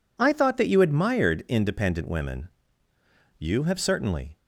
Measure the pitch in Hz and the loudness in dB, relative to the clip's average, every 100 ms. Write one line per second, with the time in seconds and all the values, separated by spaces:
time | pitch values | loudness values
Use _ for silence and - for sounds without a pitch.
0 | _ - 254 302 269 254 220 190 180 143 | _ 0 0 4 0 2 2 4 4 2
1 | 208 254 101 82 - 117 104 - 98 82 | 0 2 0 0 -2 0 0 0 -2 -2
2 | 78 82 69 65 76 _ _ _ _ _ | -4 -4 -4 -8 -12 _ _ _ _ _
3 | _ _ _ _ 78 113 160 185 - 190 | _ _ _ _ -2 -2 0 -2 -2 -2
4 | 120 78 67 - | -2 -4 -8 -16